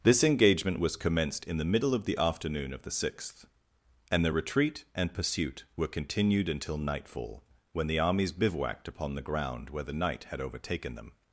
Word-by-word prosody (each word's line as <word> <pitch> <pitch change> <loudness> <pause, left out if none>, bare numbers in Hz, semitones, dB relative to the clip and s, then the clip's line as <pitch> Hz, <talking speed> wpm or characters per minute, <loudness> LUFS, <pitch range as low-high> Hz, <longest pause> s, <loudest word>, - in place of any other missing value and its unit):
This 120 +3 +8
engagement 100 - +6
was 85 -2 +1
commenced 80 -4 0
in 85 - -3
the 80 +3 -1
middle 130 +5 +4
of 110 -5 0
the - - -1
afternoon 75 -4 -1
of 65 - -11
the - - -11
sixth, - - -4 0.6
and 85 -1 +4
the 80 - +2
retreat 140 - +1
and 90 -2 -1
pursuit - - -2
were - - -1
continued 100 +3 +1
until 75 -1 -3
nightfall, 75 -1 -6 0.3
when 80 -2 -1
the 80 +1 +1
armies 90 +3 +3
bivouacked 110 -3 -1
upon 70 -2 -6
the 70 -1 -8
ground 70 -3 -4
where 75 0 -5
the 70 - -8
night 85 +1 -2
had - - -6
overtaken 65 -1 -6
them. - - -15
80 Hz, 185 wpm, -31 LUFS, 75-100 Hz, 0.6 s, This